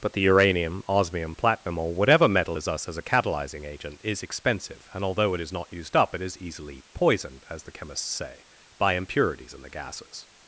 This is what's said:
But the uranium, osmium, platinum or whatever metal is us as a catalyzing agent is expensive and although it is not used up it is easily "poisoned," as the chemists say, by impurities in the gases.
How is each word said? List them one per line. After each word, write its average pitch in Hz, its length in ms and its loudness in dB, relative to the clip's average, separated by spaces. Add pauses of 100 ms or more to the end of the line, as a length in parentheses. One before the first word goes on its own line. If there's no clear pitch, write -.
But 104 120 -2
the 101 80 0
uranium, 95 640 4
osmium, 85 480 0
platinum 101 420 0
or 82 160 -2
whatever 131 340 6
metal 90 300 2
is 80 140 -4
us 80 180 -4
as 80 100 -8
a 82 60 -8
catalyzing 76 640 -2
agent 73 360 -12
is 107 200 -4
expensive - 680 -4
and 95 100 -6
although 95 320 0
it 85 60 -4
is 82 120 -8
not 87 200 -6
used 85 240 -4
up 127 180 2
it 87 80 -6
is 92 160 -8
easily 76 460 -12 (100)
"poisoned," 95 560 0
as 80 140 -10
the - 80 -16
chemists - 360 -10
say, 64 360 -10 (340)
by 98 160 4
impurities 92 580 -2
in 67 100 -16
the 65 60 -18
gases. - 600 -14 (180)